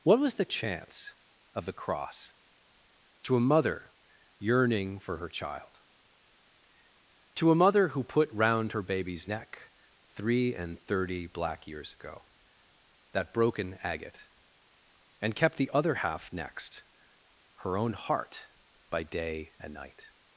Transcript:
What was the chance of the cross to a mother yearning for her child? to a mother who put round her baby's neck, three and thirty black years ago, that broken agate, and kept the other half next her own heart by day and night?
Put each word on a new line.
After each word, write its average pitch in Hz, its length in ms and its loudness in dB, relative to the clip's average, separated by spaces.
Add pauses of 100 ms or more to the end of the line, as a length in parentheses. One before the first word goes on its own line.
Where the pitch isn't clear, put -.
What 208 160 8
was 277 140 2
the - 180 -2
chance - 600 -6 (400)
of 90 140 -6
the 95 120 -8
cross - 540 -6 (880)
to 127 140 2
a 120 40 4
mother 127 520 2 (480)
yearning 107 580 2
for 90 200 -6
her 82 120 -8
child? - 500 -10 (1500)
to 165 160 4
a 160 60 8
mother 190 340 6
who 127 140 -2
put 151 280 2
round 110 420 2
her 110 100 -2
baby's 92 440 -4
neck, - 440 -10 (360)
three 123 480 0
and 85 240 -6
thirty 90 480 -2
black 82 400 -6
years 76 280 -10
ago, 78 300 -16 (920)
that 92 180 -2
broken 110 500 2
agate, 82 440 -6 (960)
and 110 140 -2
kept - 200 2
the - 160 0
other 151 240 2 (100)
half 82 280 -6
next - 500 -8 (800)
her 92 140 0
own 113 160 0
heart - 540 -4 (420)
by 82 140 -2
day 80 560 -6
and 76 140 -14
night? 71 380 -18 (260)